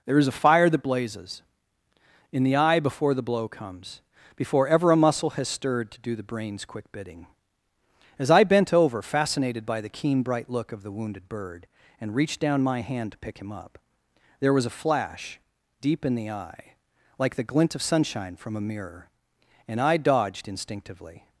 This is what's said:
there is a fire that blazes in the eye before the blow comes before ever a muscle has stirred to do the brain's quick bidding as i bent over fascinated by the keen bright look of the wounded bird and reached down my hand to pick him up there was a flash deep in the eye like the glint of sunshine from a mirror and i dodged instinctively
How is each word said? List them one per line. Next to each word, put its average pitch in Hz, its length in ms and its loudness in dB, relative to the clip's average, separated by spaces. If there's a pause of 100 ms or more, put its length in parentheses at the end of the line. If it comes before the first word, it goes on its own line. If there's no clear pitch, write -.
there 143 120 2
is 147 100 6
a 127 100 -2
fire 170 320 6
that 156 120 2
blazes 117 600 -6 (880)
in 131 120 0
the 131 120 4
eye 160 240 6
before 143 340 0
the 131 80 0
blow 117 260 -4
comes 92 540 -16 (340)
before 135 320 2
ever 165 240 6
a 165 40 8
muscle 156 360 4
has 135 160 -4
stirred 120 440 -4
to - 80 -20
do 117 160 -4
the 107 80 -10
brain's 107 420 -8
quick - 260 -14
bidding 87 360 -16 (920)
as 135 140 2
i 185 120 10
bent 196 300 4
over 147 280 4
fascinated 127 640 -2
by 113 160 -4
the 107 80 -10
keen 135 340 0
bright 120 260 -4
look 120 220 -6
of 104 120 -12
the 104 80 -10
wounded 101 360 -10
bird 90 400 -12 (320)
and 107 160 -10
reached 151 240 -2
down 143 240 0
my 131 180 -2
hand 113 300 -6
to - 60 -20
pick - 220 -12
him 98 120 -12
up 90 260 -16 (640)
there 139 140 2
was 135 120 2
a 120 60 -4
flash 123 680 -4 (420)
deep 151 240 -2
in 127 100 0
the 110 140 -8
eye 98 460 -12 (440)
like 131 160 0
the 131 80 -4
glint 156 320 2
of 139 60 -6
sunshine 104 540 -2
from 110 200 -10
a 107 60 -6
mirror 101 480 -10 (580)
and 113 140 -4
i 160 160 2
dodged 127 500 0
instinctively 90 800 -12 (140)